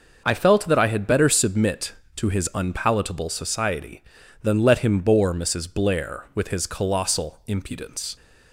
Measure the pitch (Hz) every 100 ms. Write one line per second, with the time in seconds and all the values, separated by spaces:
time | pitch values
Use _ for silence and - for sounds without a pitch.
0 | _ _ 117 117 180 208 170 143 107 110
1 | 101 131 151 - 113 101 107 - - -
2 | _ - 110 98 85 - 90 90 113 110
3 | 95 82 82 - 82 - - 80 - -
4 | - - - - 110 107 120 120 117 98
5 | 87 110 95 87 85 87 82 - 101 87
6 | 65 - - - - 95 - - 95 95
7 | 92 - 78 - - 98 - - - -
8 | - - _ _ _